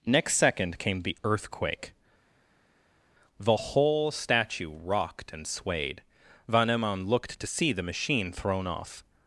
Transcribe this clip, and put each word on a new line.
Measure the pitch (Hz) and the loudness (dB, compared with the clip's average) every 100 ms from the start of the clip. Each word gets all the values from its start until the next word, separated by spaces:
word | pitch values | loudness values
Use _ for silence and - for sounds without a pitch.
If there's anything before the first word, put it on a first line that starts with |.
Next | - 143 - - | 4 2 4 4
second | 147 - 92 85 | 4 4 -4 0
came | 107 95 | -2 0
the | 90 - | -2 -2
earthquake. | 107 107 - - 78 - - _ _ _ _ _ _ _ _ _ _ _ _ _ _ _ | 0 0 -2 -4 -4 -4 -12 _ _ _ _ _ _ _ _ _ _ _ _ _ _ _
The | 107 107 | 4 4
whole | - 139 147 151 151 | 4 2 4 2 -2
statue | - - 120 113 - 82 | -4 2 2 2 -4 -8
rocked | 78 85 101 85 - - | -8 -2 0 0 -8 -14
and | 78 78 | -12 -10
swayed; | - - 85 71 - _ _ - - - | -6 -2 -2 -2 -6 _ _ -20 -20 2
Van | 113 113 | 4 4
Emmon | 117 107 95 92 | 2 0 -2 0
looked | 120 - - | 0 -2 -10
to | 104 | -8
see | - 165 | -2 -2
the | 95 87 | -2 -4
machine | - - 135 90 | -6 -2 -2 -2
thrown | - 101 95 92 | -4 -2 -2 -2
off. | 80 - - _ _ | -6 -8 -16 _ _